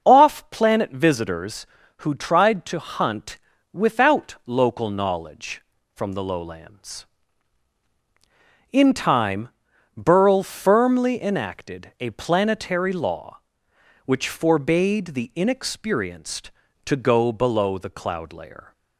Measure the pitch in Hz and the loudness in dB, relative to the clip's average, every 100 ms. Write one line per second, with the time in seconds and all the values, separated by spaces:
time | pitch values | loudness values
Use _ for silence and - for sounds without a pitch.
0 | - 262 294 - _ - 220 220 - 131 | 8 8 8 4 _ 0 2 2 -2 2
1 | 160 127 101 85 95 - - _ _ _ | 2 2 -2 -4 -8 -12 -18 _ _ _
2 | 156 139 - 170 202 196 - - - - | -6 -6 0 4 4 2 -6 -10 -10 -4
3 | 151 107 - - _ _ _ 170 220 226 | -4 -4 -10 -20 _ _ _ -2 -2 2
4 | 269 285 - - - 123 123 - 110 101 | 4 2 -2 -20 -4 2 2 2 -6 -2
5 | 98 87 80 73 - - _ _ _ - | -2 -4 -8 -16 -16 -16 _ _ _ -10
6 | 104 98 95 90 85 82 80 104 - - | -8 -6 -6 -6 -8 -14 -20 -20 -18 -18
7 | - _ _ _ _ _ _ _ _ _ | -18 _ _ _ _ _ _ _ _ _
8 | _ _ _ _ _ _ _ 262 277 254 | _ _ _ _ _ _ _ 2 4 2
9 | - 131 107 98 117 _ _ _ _ - | 2 2 0 -4 -8 _ _ _ _ -4
10 | 107 185 196 196 - - 190 214 247 254 | 4 6 6 2 -2 -2 2 4 4 2
11 | 247 247 202 185 101 - - 92 - _ | 0 -2 -4 -4 -6 -10 -14 -16 -16 _
12 | 123 - - 175 214 220 - 175 185 185 | -10 -8 -2 0 0 -4 -4 -4 -4 -2
13 | 107 80 - - _ _ _ _ _ _ | -4 -4 -12 -20 _ _ _ _ _ _
14 | - 131 - - 165 160 135 165 190 214 | -4 -2 -4 -2 0 2 2 0 0 -2
15 | 175 131 117 165 202 254 - - 226 156 | -4 -8 -8 -4 -4 -4 -8 -10 -6 -6
16 | 92 87 - - - _ _ _ - 143 | -6 -10 -14 -14 -14 _ _ _ -6 -2
17 | 123 117 120 107 127 110 98 95 98 - | 2 2 2 0 0 0 -2 -4 -10 -10
18 | 101 85 80 80 80 - - _ _ | -8 -8 -12 -16 -18 -20 -20 _ _